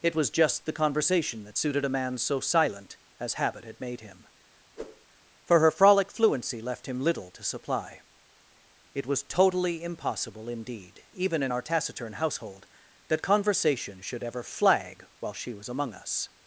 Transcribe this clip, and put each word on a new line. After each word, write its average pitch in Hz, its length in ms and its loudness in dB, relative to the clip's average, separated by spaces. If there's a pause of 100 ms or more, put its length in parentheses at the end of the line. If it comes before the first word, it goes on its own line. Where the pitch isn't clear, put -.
It 165 140 0
was 151 160 2
just - 340 4
the 151 80 -2
conversation 151 680 0
that 104 160 -8
suited 139 280 0
a 135 60 -2
man 131 280 -2
so 139 200 -2
silent 117 600 0 (200)
as 120 160 -6
habit 120 300 -2
had 110 160 -14
made 123 200 -6
him, 95 280 -18 (1160)
for 170 160 6
her 156 120 8
frolic 196 400 6
fluency 135 500 0
left 120 260 -6
him 127 140 -4
little 123 300 0
to 110 120 -18
supply. 113 580 -6 (920)
It 131 140 -4
was 135 160 -2
totally 180 600 2
impossible, 117 640 -6
indeed, 113 680 -8
even 175 280 -2
in 135 100 -2
our 123 140 -2
taciturn 135 520 -4
household, 113 520 -6 (420)
that 156 140 0
conversation 165 800 2
should 113 220 -6
ever 120 200 -6
flag - 600 2 (160)
while 104 120 -6
she - 220 -8
was 101 140 -12
among 127 260 -4
us. - 340 -8 (180)